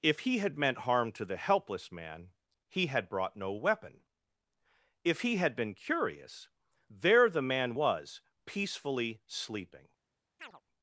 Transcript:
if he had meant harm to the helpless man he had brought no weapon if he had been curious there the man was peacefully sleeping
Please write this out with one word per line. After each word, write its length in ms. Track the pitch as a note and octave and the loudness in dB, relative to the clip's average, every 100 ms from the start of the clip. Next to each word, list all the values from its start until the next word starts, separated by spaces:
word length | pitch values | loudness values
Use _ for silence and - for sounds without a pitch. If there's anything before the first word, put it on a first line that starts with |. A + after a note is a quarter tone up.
if 200 | D#3 D3 | 4 2
he 180 | C4 B3 | 0 0
had 200 | D3+ C#3+ | 0 0
meant 220 | C#3+ A#2+ | 0 0
harm 320 | B2 B2 A2+ | 2 2 2
to 120 | - G2 | -4 -6
the 100 | F#2 | -4
helpless 560 | - G3 - F#2 - | 2 2 2 -8 -8
man 400 | F2 D#2+ D#2+ F2+ _ _ _ _ | -12 -12 -14 -16 _ _ _ _
he 180 | F#3 E3+ | -4 0
had 240 | C3+ G2 | 0 -2
brought 260 | G2 F#2 G#2 | -2 -4 -4
no 160 | G2 | -6
weapon 540 | G#2 E3 G#3+ E2 F2+ _ _ _ _ _ _ _ _ _ _ | -2 0 0 -4 -20 _ _ _ _ _ _ _ _ _ _
if 180 | E3+ D#3+ | 0 0
he 180 | A#3+ A3 | 0 2
had 180 | E3 A2+ | 2 0
been 180 | A2 | -4
curious 760 | G2 - E4 B2 D2 C2 - - _ _ _ _ | -4 -2 -2 -2 -4 -16 -18 -20 _ _ _ _
there 400 | G2+ E3 A#3 A#3+ | -2 4 6 6
the 120 | E3 | 4
man 340 | C3 C3 B2 | 2 0 0
was 480 | A#2+ C#3+ E2+ C#2+ - _ _ | 2 2 2 -4 -18 _ _
peacefully 760 | - G3 G3+ - C#3+ C3 A#2 G#2+ | -10 -6 -4 -4 -4 -2 -2 -6
sleeping 600 | _ - - G#2+ F2+ C#2+ C#2 _ _ _ _ _ D#4 - _ _ | _ -10 -6 -8 -8 -16 -20 _ _ _ _ _ -18 -18 _ _